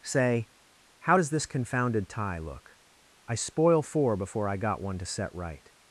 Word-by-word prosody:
Say, 120 -5 +1 0.5
how 180 +3 +6
does 180 -6 +4
this 155 -2 0
confounded 125 -6 -1
tie 100 -6 -5
look? 80 - -13 0.5
I 115 - -3
spoil 160 +7 +4
four 135 -6 +1
before 100 +2 -3
I 100 - -2
got 105 0 -2
one 95 -1 -6
to 95 - -9
set 90 - -5
right." 85 -5 -11
115 Hz, 175 wpm, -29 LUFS, 95-140 Hz, 0.5 s, how